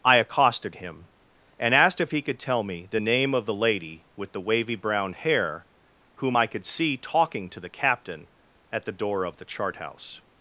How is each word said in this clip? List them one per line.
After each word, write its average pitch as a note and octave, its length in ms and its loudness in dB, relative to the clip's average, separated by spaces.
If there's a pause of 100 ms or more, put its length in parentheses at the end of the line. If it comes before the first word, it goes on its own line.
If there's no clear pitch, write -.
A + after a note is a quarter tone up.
I B2+ 140 8
accosted A2+ 580 2
him, E2+ 340 -14 (500)
and A#2+ 160 4
asked E3+ 260 6
if D#3 100 -2
he D3+ 100 -2
could C#3+ 180 -6
tell B2 240 0
me F#2 260 -6
the A2 100 0
name B2+ 360 2
of A#2 120 0
the A2 80 -2
lady G2 520 -2 (100)
with G2 160 -10
the G2 80 -8
wavy A2 360 0
brown G2 380 -2
hair F#2+ 520 -2 (500)
whom B2+ 220 0
I A#2 120 4
could G2+ 180 -8
see D#3 320 -2
talking C#3 540 -2
to - 80 -14
the F2+ 100 -12
captain F#2 600 -4 (420)
at A2+ 140 -4
the A#2 60 -4
door G2+ 320 -4
of F2 140 -6
the - 80 -18
chart F#2+ 320 -6
house. - 440 -14 (200)